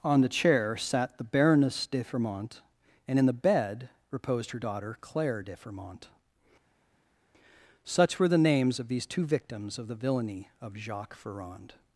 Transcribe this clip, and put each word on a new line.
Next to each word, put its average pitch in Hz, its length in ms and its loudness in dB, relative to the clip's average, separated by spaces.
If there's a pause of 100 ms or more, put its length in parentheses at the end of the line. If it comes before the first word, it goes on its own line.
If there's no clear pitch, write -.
On 143 180 4
the 127 80 4
chair 113 480 2
sat - 420 -2
the - 40 -8
Baroness 143 640 4
de 127 180 -4
Fermont, 113 600 -6 (420)
and 131 140 2
in 135 60 6
the 127 80 6
bed 123 560 0 (220)
reposed 123 400 -4
her 120 80 -8
daughter, 107 440 -6
Claire 135 400 -4
de 92 160 -12
Fermont. 95 540 -14 (1700)
Such - 340 2
were 185 100 4
the 170 100 4
names 135 420 4
of 117 80 -10
these 123 180 -4
two 180 200 -4
victims 117 520 -4
of 117 100 -10
the 117 80 -8
villainy 110 520 -4 (140)
of 107 160 -14
Jacques 107 360 -10
Ferrand. 98 600 -14 (220)